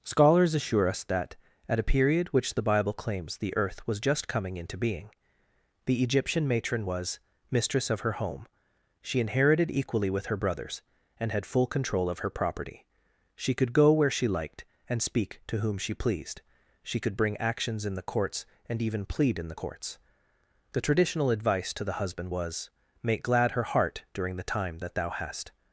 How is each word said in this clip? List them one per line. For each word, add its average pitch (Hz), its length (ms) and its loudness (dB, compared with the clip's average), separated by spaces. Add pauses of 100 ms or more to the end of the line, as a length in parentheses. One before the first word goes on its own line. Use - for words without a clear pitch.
Scholars 160 520 6
assure 107 320 2
us 92 180 -2
that, 92 300 -2 (340)
at 113 100 2
a - 140 4
period 147 360 4
which - 260 2
the 113 80 0
Bible 107 300 4
claims 92 440 -4
the - 180 -4
Earth 101 300 0
was 104 140 -2
just 139 280 0
coming 95 300 -2
into 85 200 -8
being, 101 340 -4 (720)
the 127 160 2
Egyptian 135 460 2
matron 117 400 2
was 90 340 -4 (320)
mistress - 380 2
of 110 120 0
her 110 120 0
home, 82 340 -6 (540)
she - 180 -2
inherited 139 520 4
equally 107 380 0
with 98 180 -2
her 104 100 -2
brothers, 95 440 -4 (380)
and 113 120 -4
had 104 140 -2
full 127 220 2
control 95 420 0
of 87 100 -4
her - 100 -4
property. - 560 -4 (500)
She - 200 -2
could 120 180 0
go 151 180 8
where 151 200 4
she - 160 0
liked 82 380 -4 (240)
and 120 140 -2
speak - 440 -4
to 110 120 -4
whom 104 180 -2
she 104 160 -6
pleased. - 480 -4 (420)
She - 160 -4
could 101 180 -2
bring 104 200 0
actions 113 480 -4
in 98 100 -2
the 92 80 -6
courts - 420 -2 (220)
and 113 140 -4
even 107 240 -2
plead 127 320 0
in 82 120 -6
the 78 60 -10
courts. - 460 -10 (720)
The 127 80 0
traditional 151 500 2
advice 107 420 0
to - 120 -8
the 98 100 -2
husband 90 360 -6
was, 87 420 -6 (320)
"Make 113 200 -2
glad 123 300 2
her 120 120 -2
heart - 480 0
during 90 240 -4
the 90 60 -6
time 90 360 -4
that 87 180 -8
thou 85 140 -2
hast." - 420 -10 (220)